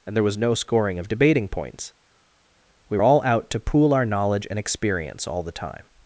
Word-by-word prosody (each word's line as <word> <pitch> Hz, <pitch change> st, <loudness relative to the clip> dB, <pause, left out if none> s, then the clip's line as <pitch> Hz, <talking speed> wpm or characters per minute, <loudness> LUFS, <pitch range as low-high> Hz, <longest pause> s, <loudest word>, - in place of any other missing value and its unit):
And 100 Hz, -, -10 dB
there 110 Hz, -, +3 dB
was 105 Hz, 0 st, 0 dB
no 115 Hz, +2 st, +1 dB
scoring 105 Hz, -5 st, 0 dB
of 85 Hz, -, -9 dB
debating 140 Hz, 0 st, +3 dB
points! 85 Hz, -, -10 dB, 1.0 s
We 105 Hz, -, -2 dB
all 145 Hz, 0 st, +6 dB
out 115 Hz, -3 st, 0 dB
to 115 Hz, -, -2 dB
pool 150 Hz, +4 st, +3 dB
our 130 Hz, -2 st, +2 dB
knowledge 100 Hz, -1 st, -1 dB
and 100 Hz, -, -6 dB
experience 95 Hz, -, -3 dB
all 90 Hz, -, -5 dB
the 85 Hz, 0 st, -11 dB
time. -, -, -11 dB
105 Hz, 200 wpm, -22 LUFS, 100-120 Hz, 1.0 s, all